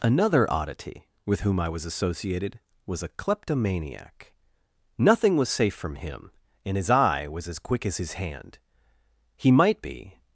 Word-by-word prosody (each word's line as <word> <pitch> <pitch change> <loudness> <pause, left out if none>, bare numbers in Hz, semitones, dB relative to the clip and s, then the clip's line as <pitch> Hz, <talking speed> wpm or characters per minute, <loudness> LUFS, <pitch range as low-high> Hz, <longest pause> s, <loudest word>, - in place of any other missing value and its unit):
Another 135 - +4
oddity 80 -2 -6 0.2
with 100 0 0
whom 100 -3 +1
I 85 -1 -2
was 80 0 -7
associated 90 +5 -4 0.3
was - - -5
a - - -7
kleptomaniac. 105 - -4 0.6
Nothing 215 -4 +5
was 135 -4 +2
safe 105 -6 +1
from 85 -5 -8
him, 70 - -12 0.3
and 95 - -3
his 100 +2 -2
eye 105 - +4
was 80 +3 -9
as 85 -3 -8
quick 125 +7 -3
as 95 -6 -2
his 85 -4 -6
hand. 85 -8 -9 0.8
He 130 - +5
might 175 +12 +6
be - - -13
100 Hz, 155 wpm, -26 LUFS, 85-130 Hz, 0.8 s, might